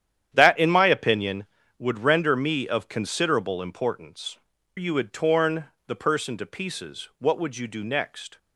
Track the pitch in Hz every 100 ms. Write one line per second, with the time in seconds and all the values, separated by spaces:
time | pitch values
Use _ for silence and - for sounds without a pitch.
0 | _ _ _ - 156 165 165 175 190 151
1 | 120 107 101 95 101 _ _ _ 120 113
2 | 123 165 151 131 143 151 117 113 - 117
3 | 104 - 170 135 95 92 90 - 123 -
4 | 78 80 - - _ _ _ - 180 147
5 | 113 - 160 160 160 160 151 _ - 120
6 | 165 151 - 113 101 - 190 - 82 69
7 | - _ 127 151 160 120 120 107 107 139
8 | - - - - _